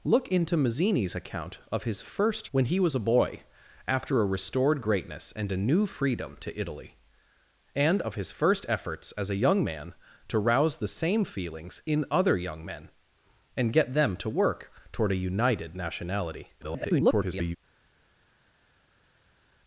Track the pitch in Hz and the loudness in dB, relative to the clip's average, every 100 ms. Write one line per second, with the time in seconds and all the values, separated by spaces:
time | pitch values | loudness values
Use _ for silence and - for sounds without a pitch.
0 | 143 240 - 185 165 165 131 117 196 170 | 4 2 4 0 2 2 2 2 2 2
1 | 92 92 - 90 80 - - 107 120 104 | 0 -2 -6 -8 -8 -12 -6 -4 -2 -4
2 | - - 214 208 - 131 123 185 180 131 | -6 0 0 0 -2 0 2 2 2 2
3 | 107 120 95 - - - - - - 131 | 4 4 4 -2 -16 -20 -20 -12 -4 -4
4 | - 127 101 95 - 131 135 151 104 101 | 0 2 2 0 -2 2 2 2 2 0
5 | - 76 - - 101 95 104 175 208 - | 0 -10 -10 -4 -2 0 2 2 2 0
6 | 135 104 76 71 - - 85 73 80 _ | 0 0 -4 -8 -10 -6 -6 -8 -14 _
7 | _ _ _ _ _ _ _ 139 147 196 | _ _ _ _ _ _ _ 0 2 2
8 | 110 104 95 - 165 196 - 110 - 80 | -2 -4 -6 0 2 2 0 -4 -4 -6
9 | - - 98 98 127 196 107 78 73 - | -6 -4 -2 2 4 4 0 -4 -10 -14
10 | - - - 110 104 120 160 - 101 - | -20 -20 -2 0 2 4 2 0 -4 0
11 | 165 220 196 - 85 78 85 - - 151 | 0 2 0 -2 -6 -6 -12 -10 0 0
12 | 147 156 185 101 87 80 85 80 80 _ | 2 2 4 2 0 -6 -10 -10 -14 _
13 | _ _ _ _ _ - 120 135 127 135 | _ _ _ _ _ -2 2 2 2 0
14 | 135 87 113 143 185 90 - - - - | 0 0 -4 0 0 0 -12 -20 -10 -2
15 | 107 95 92 95 123 101 82 90 87 - | 2 2 0 2 0 0 -6 -6 -6 -6
16 | 87 101 85 80 - _ - 80 - 143 | -4 -2 -4 -8 -14 _ -8 -6 0 2
17 | 190 110 95 82 85 85 _ _ _ _ | 4 2 0 -2 -4 -4 _ _ _ _
18 | _ _ _ _ _ _ _ _ _ _ | _ _ _ _ _ _ _ _ _ _
19 | _ _ _ _ _ _ | _ _ _ _ _ _